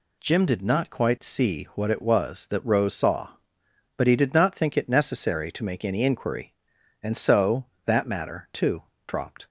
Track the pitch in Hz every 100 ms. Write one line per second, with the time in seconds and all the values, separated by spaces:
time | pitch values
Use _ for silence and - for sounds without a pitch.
0 | _ _ - 175 185 101 98 151 - -
1 | 120 120 - - 120 78 82 - 104 107
2 | 110 110 69 - - 104 120 101 101 -
3 | 107 87 - _ _ _ _ _ _ -
4 | 123 123 139 160 185 - 156 - - 127
5 | 156 127 - 82 78 - 104 90 101 95
6 | 135 123 - 60 - _ _ _ _ _
7 | 107 113 - 110 98 123 - _ - 113
8 | 131 92 78 90 - - 143 85 _ _
9 | - 78 67 - -